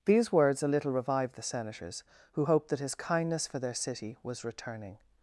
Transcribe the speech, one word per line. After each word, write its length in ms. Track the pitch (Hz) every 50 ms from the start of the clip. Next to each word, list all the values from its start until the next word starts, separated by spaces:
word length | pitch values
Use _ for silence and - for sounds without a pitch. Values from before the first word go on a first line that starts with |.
| _
These 260 | - 208 226 233 -
words 320 | - 165 147 139 139 135 151
a 40 |
little 240 | 143 143 147 147 143
revived 440 | 127 131 120 - 135 135 131 127 -
the 60 | -
senators, 600 | - - - 123 110 107 107 - 85 - - - - _ _ - - _ _
who 120 | 151
hoped 260 | 147 151 160 151 - -
that 100 | 151 135
his 160 | 139 135 -
kindness 520 | - - - 170 165 165 165 165 160 -
for 120 | - - 135
their 160 | 127 123 120
city 420 | - - 139 123 - 110 107 113 _
was 220 | - 120 123 - -
returning. 540 | 117 - - - 120 113 107 107 95 95 - _ _ _ _